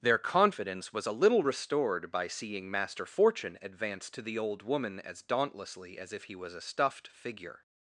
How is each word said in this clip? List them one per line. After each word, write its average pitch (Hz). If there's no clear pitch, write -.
Their 117
confidence 101
was 107
a 113
little 190
restored 123
by 90
seeing 98
Master 98
Fortune 190
advance 98
to -
the 110
old 104
woman 110
as -
dauntlessly 95
as 92
if 101
he 95
was 90
a 85
stuffed -
figure. -